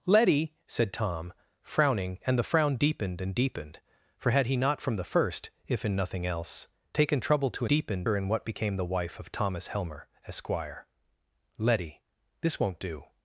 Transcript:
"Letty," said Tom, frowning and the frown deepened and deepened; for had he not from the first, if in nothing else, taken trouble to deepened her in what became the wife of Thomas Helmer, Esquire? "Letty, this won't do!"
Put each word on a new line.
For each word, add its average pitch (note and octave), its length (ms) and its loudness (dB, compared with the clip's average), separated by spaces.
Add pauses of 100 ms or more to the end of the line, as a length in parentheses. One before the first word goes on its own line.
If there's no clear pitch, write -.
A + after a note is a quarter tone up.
"Letty," F3+ 500 4 (120)
said A2 260 0
Tom, F2 400 -2 (280)
frowning G#2 640 0
and B2 140 2
the A#2 40 0
frown D3+ 320 2
deepened G2+ 460 0
and F#2+ 140 -2
deepened; E2+ 440 -2 (380)
for - 140 2
had C3 160 2
he C3 100 0
not C3+ 240 0
from A#2+ 140 0
the F#2 80 -2
first, - 460 0 (180)
if A#2+ 180 -2
in G2+ 100 0
nothing F#2 300 -2
else, E2+ 420 -2 (260)
taken D3 260 2
trouble C#3 320 0
to - 140 -4
deepened A2 460 2
her G#2+ 120 2
in G2 120 0
what G#2+ 180 0
became G#2 300 -2
the F#2 100 0
wife F2 320 -2
of - 140 -12
Thomas F#2+ 360 -2
Helmer, E2 400 -6 (200)
Esquire? D#2 580 -4 (720)
"Letty, G#2+ 440 -2 (400)
this E3 180 0
won't F#2+ 200 -2
do!" D#2 260 -6 (180)